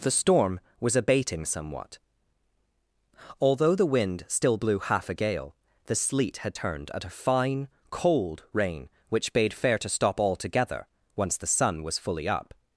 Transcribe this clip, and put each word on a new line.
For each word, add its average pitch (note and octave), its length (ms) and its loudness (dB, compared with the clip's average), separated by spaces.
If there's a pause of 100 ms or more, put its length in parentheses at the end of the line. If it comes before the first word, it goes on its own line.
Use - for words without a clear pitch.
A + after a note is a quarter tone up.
The C3+ 80 0
storm A2 500 4 (200)
was A#2+ 160 0
abating B2 500 2
somewhat. D2+ 540 -8 (1400)
Although C#3+ 360 4
the G3 100 4
wind G#2 420 2
still A#2+ 300 2
blew G#2 220 2
half - 300 -2
a F#2+ 40 -4
gale, F2 440 -4 (320)
the A2+ 80 -2
sleet C3+ 420 -2
had - 180 -8
turned D2+ 400 -6
at F2+ 100 -8
a F#2 60 -12
fine, C3 580 -2 (220)
cold G#2+ 540 0 (100)
rain E2+ 360 -2 (200)
which - 240 0
bade G#2+ 200 2
fair A#2+ 260 0
to G2+ 100 -6
stop - 300 0
altogether G2+ 680 -2 (300)
once F#2+ 200 -2
the - 120 -8
sun F2+ 340 0
was D#2+ 160 -6
fully E2 300 -4
up. - 260 -4 (220)